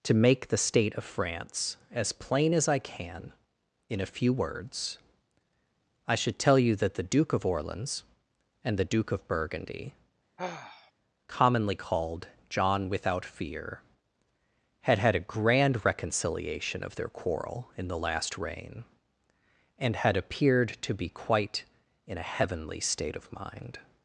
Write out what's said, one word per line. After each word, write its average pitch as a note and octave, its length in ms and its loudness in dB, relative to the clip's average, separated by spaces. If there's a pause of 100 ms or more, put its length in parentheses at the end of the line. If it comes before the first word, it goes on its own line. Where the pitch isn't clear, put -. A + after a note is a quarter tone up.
To - 100 4
make B2 320 6
the A2 100 0
state - 380 2
of G2+ 80 -6
France - 720 -6 (140)
as A2 200 -2
plain D3+ 440 2
as D#3+ 140 2
I C#3+ 100 2
can - 560 -10 (560)
in G#2 100 -2
a F#2 60 0
few - 260 2
words, G#2 680 -4 (1080)
I A#2 60 4
should - 240 -2
tell C3+ 200 8
you A#2+ 180 6
that G2 180 0
the - 80 -4
Duke C#3 320 2
of A#2 100 -2
Orleans, E2+ 600 -4 (600)
and G#2 140 0
the F#2+ 60 4
Duke A2 260 0
of - 160 -4
Burgundy, E2 680 -4 (1300)
commonly A#2 480 2
called E2 520 -4 (220)
'John G2 400 0
without F#2 340 -2
fear,' D2+ 580 -10 (1000)
had A#2+ 180 4
had G#2+ 160 4
a E2+ 140 -2
grand A#2+ 560 2
reconciliation E2+ 960 -2
of - 120 -10
their - 120 -6
quarrel - 680 -6
in F#2 100 -6
the F2 100 -4
last E2 400 -4
reign, E2 460 -10 (960)
and A2+ 160 0
had G2 220 2
appeared B2 640 2
to A#2+ 120 -4
be F#2 140 -4
quite - 560 0 (420)
in F#2 120 -8
a E2 140 -8
heavenly E2+ 500 -2
state - 340 -4
of - 160 -14
mind. - 480 -12 (240)